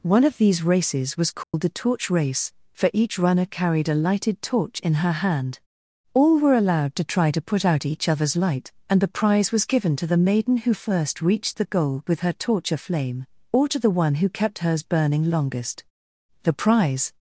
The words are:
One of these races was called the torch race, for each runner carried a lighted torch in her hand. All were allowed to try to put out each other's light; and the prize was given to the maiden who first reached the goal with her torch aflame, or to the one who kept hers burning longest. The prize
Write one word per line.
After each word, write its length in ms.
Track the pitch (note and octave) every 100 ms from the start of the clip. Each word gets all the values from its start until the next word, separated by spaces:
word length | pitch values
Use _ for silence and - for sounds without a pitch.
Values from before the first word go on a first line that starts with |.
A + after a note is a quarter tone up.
One 200 | E3+ G#3+
of 140 | C#4+ -
these 260 | G#3+ E3+
races 520 | E3 F3+ - C#3 C3
was 140 | - E3+
called 320 | - - D#3
the 80 | F3
torch 400 | - A#3+ B3 -
race, 420 | F3+ C#3 C3 - - _
for 160 | - F#3
each 280 | G#3+ A3+ -
runner 260 | F3+ F3+
carried 420 | F3+ - F3 D#3+ D#3
a 60 |
lighted 480 | D3+ E3 G3 - F#3+
torch 380 | - A#3+ D3+ -
in 160 | E3+
her 160 | D3+ F3
hand. 480 | D#3 F#3+ D3+ C3 B2+ _ _ _ _ _
All 240 | B3+ D#4 D#4
were 160 | D4
allowed 400 | B3+ G3 E3 C#3+
to 80 | -
try 260 | E3 - D#3
to 120 | D#3
put 240 | - G3+
out 200 | F#3 D3+
each 240 | C#3 D#3 -
other's 260 | D3+ D3+
light; 360 | E3+ F#3 C3 - - -
and 100 | F#3+
the 80 | F#3
prize 440 | - G#3 G#3 G3+
was 180 | A3+ -
given 260 | B3+ F#3+ C#3
to 100 | D#3+
the 100 | F3
maiden 400 | F3+ G#3+ A#3 B3
who 160 | A#3+
first 480 | G#3+ - F#3 D3+ -
reached 360 | E3 G#3+ - -
the 120 | G3+
goal 320 | F#3+ C#3+ C3+ -
with 140 | E3
her 120 | F3+
torch 380 | - - G#3 -
aflame, 560 | D#3 - E3+ C3 B2 C3 - _
or 160 | B3 C#4+
to 100 | C4+
the 140 | A3
one 240 | F3+ D#3
who 140 | C#3+ F#3+
kept 360 | - G#3 -
hers 160 | E3+ D#3+
burning 480 | - E3 D3+ D3 D#3+
longest. 540 | E3+ C3+ B2 A#2+ - _ _ _ _ _ _
The 120 | E3+
prize 600 | D3+ G#3+ A#3 D#3+ C3 - _ _